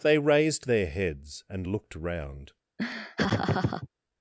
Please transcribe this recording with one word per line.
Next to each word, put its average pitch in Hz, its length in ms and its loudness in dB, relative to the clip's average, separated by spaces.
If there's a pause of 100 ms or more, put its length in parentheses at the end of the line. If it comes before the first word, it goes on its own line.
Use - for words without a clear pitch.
They 156 160 6
raised 147 520 4
their 110 200 4
heads 76 600 -4
and 92 180 -6
looked 101 300 -4
round. 76 580 -6 (1700)